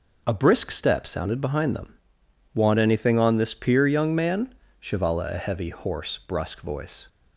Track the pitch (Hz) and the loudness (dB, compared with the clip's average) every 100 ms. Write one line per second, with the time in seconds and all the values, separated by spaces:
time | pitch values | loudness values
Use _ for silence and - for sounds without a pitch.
0 | _ _ - 107 143 196 - - 139 85 | _ _ -4 2 4 4 0 -2 0 0
1 | - - 90 127 135 147 156 92 - - | -2 -6 -4 -2 -2 0 0 -4 -8 -20
2 | _ _ _ _ _ 110 107 107 110 110 | _ _ _ _ _ 2 4 4 4 4
3 | 123 113 113 113 110 - - 123 143 147 | 2 4 4 2 0 -2 2 2 4 2
4 | 156 160 165 190 254 - _ _ - 95 | 0 0 -2 -2 -6 -10 _ _ -6 -2
5 | 87 85 85 90 - 90 85 - 98 78 | 0 -2 -4 -6 -6 -4 -6 -6 -6 -6
6 | - - - 85 80 - 82 73 71 - | -8 -12 -6 -6 -6 -10 -8 -8 -10 -16
7 | - _ _ | -18 _ _